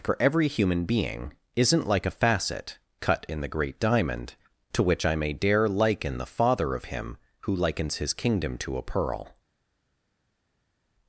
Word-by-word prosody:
For -, -, 0 dB
every 155 Hz, +2 st, +4 dB
human 95 Hz, -11 st, +1 dB
being 100 Hz, -, -2 dB, 0.2 s
isn't 135 Hz, +5 st, +4 dB
like 100 Hz, -3 st, +2 dB
a 95 Hz, -, 0 dB
facet 115 Hz, -4 st, 0 dB, 0.2 s
cut -, -, 0 dB
in 75 Hz, -1 st, -5 dB
the 70 Hz, -, -4 dB
great 70 Hz, -3 st, -4 dB
diamond 75 Hz, -, 0 dB, 0.4 s
to -, -, +3 dB
which -, -, +2 dB
I 80 Hz, -, +3 dB
may 75 Hz, -1 st, -1 dB
dare 105 Hz, +8 st, +3 dB
liken 100 Hz, -, +1 dB
the 65 Hz, -, -6 dB
father 115 Hz, -, +1 dB
of 60 Hz, -, -7 dB
him -, -, -8 dB, 0.2 s
who 100 Hz, -, -1 dB
likens 80 Hz, -4 st, -1 dB
his -, -, -1 dB
kingdom 85 Hz, -, -1 dB
to 65 Hz, -, -5 dB
a 65 Hz, -, -4 dB
pearl. -, -, -4 dB
95 Hz, 160 wpm, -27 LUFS, 75-110 Hz, 0.4 s, every